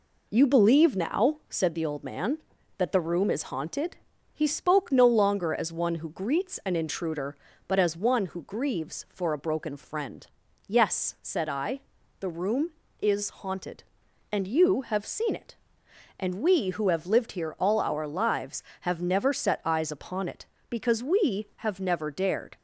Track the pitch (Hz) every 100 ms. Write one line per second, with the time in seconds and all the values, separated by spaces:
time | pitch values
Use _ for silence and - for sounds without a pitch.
0 | _ _ _ 220 269 254 202 277 320 196
1 | 170 - 240 302 _ - 175 165 160 147
2 | 143 113 185 311 _ _ _ - 175 185
3 | 160 175 202 151 - 135 151 - 349 -
4 | _ _ _ _ 302 - - 381 392 262
5 | 247 226 202 202 170 - 160 165 170 165
6 | 156 - 202 320 381 - 196 175 160 -
7 | 165 151 139 - - _ - 190 175 165
8 | 220 262 180 - - 214 285 196 147 -
9 | - - 175 151 160 156 160 147 - 151
10 | 131 78 - _ _ _ - 226 277 -
11 | - - - 180 156 139 147 277 _ _
12 | _ _ 190 165 185 254 330 _ _ _
13 | 208 202 202 - 190 190 - - _ _
14 | _ _ _ 208 190 262 349 214 247 208
15 | - - 453 196 - - _ _ _ -
16 | - - 185 185 302 359 190 175 208 165
17 | 170 220 226 185 160 - 190 214 123 156
18 | 151 156 220 143 131 - - - - 170
19 | 175 185 254 262 208 160 165 160 156 151
20 | - 185 180 - - _ _ 240 247 226
21 | 254 392 311 196 - _ 220 185 185 175
22 | 151 143 190 135 - -